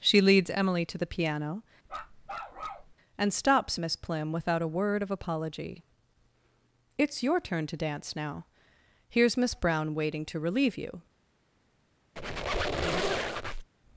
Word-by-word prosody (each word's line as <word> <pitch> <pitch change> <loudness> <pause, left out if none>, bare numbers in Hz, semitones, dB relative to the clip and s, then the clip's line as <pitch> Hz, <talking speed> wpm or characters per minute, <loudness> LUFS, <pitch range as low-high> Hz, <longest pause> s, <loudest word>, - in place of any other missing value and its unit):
She 205 - +9
leads 195 -2 +7
Emily 185 -3 +1
to - - -8
the 175 - -2
piano, 155 +2 -3 1.6
and 205 -2 +2
stops 270 -9 +4
Miss 165 -3 -1
Plym 155 -2 -5
without 165 0 0
a 165 - 0
word 205 +5 0
of 200 -1 -4
apology: 165 -1 -6 1.1
"It's 290 -2 +1
your 325 +8 +3
turn 165 - -4
to 165 - -7
dance 155 -1 -5
now. 145 - -7 0.6
Here's 235 -1 +5
Miss 250 -1 +2
Brown 155 -3 0
waiting 155 0 -2
to 160 0 -6
relieve 220 - +2
you." 170 - -9
170 Hz, 120 wpm, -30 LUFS, 155-205 Hz, 1.6 s, She